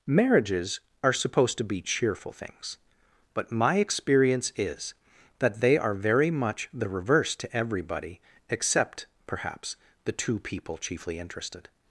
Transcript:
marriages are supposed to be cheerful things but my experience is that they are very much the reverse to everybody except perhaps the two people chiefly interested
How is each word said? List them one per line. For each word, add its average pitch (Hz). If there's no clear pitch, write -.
marriages 135
are 131
supposed -
to 120
be 98
cheerful -
things -
but -
my 117
experience 135
is -
that 110
they 123
are 107
very 113
much 131
the 113
reverse 95
to -
everybody 85
except -
perhaps -
the 110
two 113
people 85
chiefly 85
interested 87